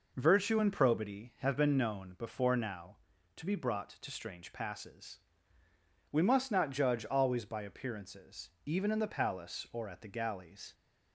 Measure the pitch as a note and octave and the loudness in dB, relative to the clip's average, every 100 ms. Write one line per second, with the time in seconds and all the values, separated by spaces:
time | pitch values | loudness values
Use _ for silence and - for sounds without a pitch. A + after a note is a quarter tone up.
0 | _ - C3+ G3 - A3 G#3 - C3 G#2+ | _ 2 4 6 4 4 4 6 4 6
1 | G#2 G2+ A#2+ _ C3 B2+ D3 C#3 A#2 G2+ | -2 -8 -12 _ -2 2 4 4 2 -2
2 | F#2+ F#2 A2+ - B2+ B2 A2 F2+ F2 - | -10 -10 -10 0 2 2 0 -6 -12 -18
3 | _ _ _ - D#3+ G3+ B2+ G#2 - - | _ _ _ -8 -4 -2 0 -2 -6 -14
4 | - - G#2 F2 E2+ - A2 G#2+ F2 F2 | -12 -10 -10 -10 -14 -6 -6 -6 -12 -16
5 | - - _ _ _ _ _ _ _ _ | -18 -20 _ _ _ _ _ _ _ _
6 | _ D3 F#3+ C4 - G3 D3 C3+ C3 A#2+ | _ 2 4 4 4 0 0 2 2 2
7 | A#2+ C#3 C3+ B2 G#2 A2 G2+ - C3 G#2+ | 0 2 4 2 -2 -6 -6 -8 -6 -6
8 | G2+ G2 E2 - - _ - F3 G3+ G#3+ | -10 -16 -16 -18 -18 _ -4 -2 0 0
9 | G#3+ - A#2+ F#2 E2+ - - A#2+ G#2+ F2 | -2 0 0 0 -8 -12 -8 -8 -8 -10
10 | G#2 A2 A2+ F#2+ F2 G2 - _ _ _ | -8 -4 -4 -4 -10 -16 -18 _ _ _
11 | _ | _